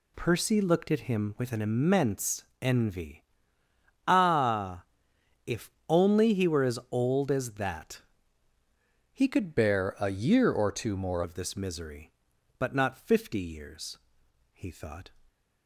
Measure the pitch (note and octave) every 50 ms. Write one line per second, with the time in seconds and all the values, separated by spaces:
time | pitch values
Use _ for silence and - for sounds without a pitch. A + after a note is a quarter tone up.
0 | _ _ _ - - E3+ F3 E3+ - - A3 G#3+ G3+ F3 E3+ D#3+ - - D3+ C#3+
1 | - - A#2 G#2+ G#2 G#2 G#2 - B2 B2 A#2+ G#2+ G#2+ G#2+ A2 A#2 C#3+ F3 G3+ F#3+
2 | D3 A2 G2 - - - - - - _ _ _ - C3 B2+ B2 A2+ G#2+ F2 F#2
3 | E2 C#2+ D#2 - _ _ _ _ _ _ _ _ _ _ _ _ _ _ _ _
4 | _ - F#3 F#3 F#3 F3 E3 D3+ C3 A#2+ A2+ G#2+ G2 F#2 F2+ F2 - _ _ _
5 | _ _ _ _ _ _ _ _ _ - A#2+ G#2+ - - _ _ _ - D#3+ F3
6 | F#3+ G3+ G#3 G#3+ A3 A#3 G#3+ F#3 F#3 F3 D#3 C#3+ C3 B2+ A#2 A#2+ - _ - B2
7 | B2 B2 C3 C#3 C#3+ C3+ C#3+ C3+ C3 A#2+ G2+ G2+ G#2 F#2+ E2+ D#2+ - _ - -
8 | _ _ _ _ _ _ _ _ _ _ _ _ _ _ _ _ _ _ _ _
9 | _ _ _ - C4+ C4+ - C#4+ G#3 E3 - - A2+ G#2 G2+ F#2+ F#2 G2+ - -
10 | G#2 G2+ G2 F#2+ G#2+ D3+ A3+ C4 B3 F3 G2+ - G#2+ G2+ - - - A2+ G2 F#2
11 | F#2+ F#2 F2+ F2 F2 E2+ - F#2 F2+ - - G2+ G2 F#2+ E2+ F2 E2+ D#2 D2 C#2+
12 | D#2 _ _ _ _ _ _ _ _ _ _ _ C3 A#2+ - C#3 C3+ B2+ - -
13 | _ - A3+ A3 - - - G2+ F2+ E2+ D#2+ D#2 D2 D2 D#2 - - - - _
14 | _ _ _ _ _ _ _ _ _ _ _ _ - F#2 - - - D#2+ D2 F2+
15 | G2+ - - - _ _ _ _ _ _ _ _ _